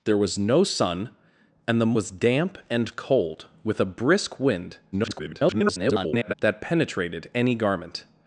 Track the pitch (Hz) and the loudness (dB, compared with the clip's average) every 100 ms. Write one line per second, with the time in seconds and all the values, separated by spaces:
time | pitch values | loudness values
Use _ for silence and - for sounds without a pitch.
0 | - 104 98 101 101 143 202 - 101 87 | 2 2 2 0 2 4 2 0 -2 -2
1 | 117 - _ _ _ _ - 117 113 117 | -8 -12 _ _ _ _ 0 2 4 2
2 | - 92 117 131 185 - _ 120 113 - | -2 0 2 2 -2 -6 _ -2 -2 -6
3 | - 131 85 78 - _ 107 104 98 87 | 0 2 2 -6 -16 _ -6 -2 -2 0
4 | 123 196 - - 135 90 87 - _ 95 | 2 2 0 -2 0 0 -6 -16 _ -4
5 | 110 - 78 - 156 107 - 87 92 95 | -4 -6 -12 0 0 2 0 0 0 0
6 | 87 120 - - 107 - - 170 139 - | 0 -2 -2 0 0 -2 -2 0 0 -2
7 | 87 85 - 123 123 117 104 95 85 - | -4 -6 -6 0 0 2 0 0 -4 -14
8 | - _ | -16 _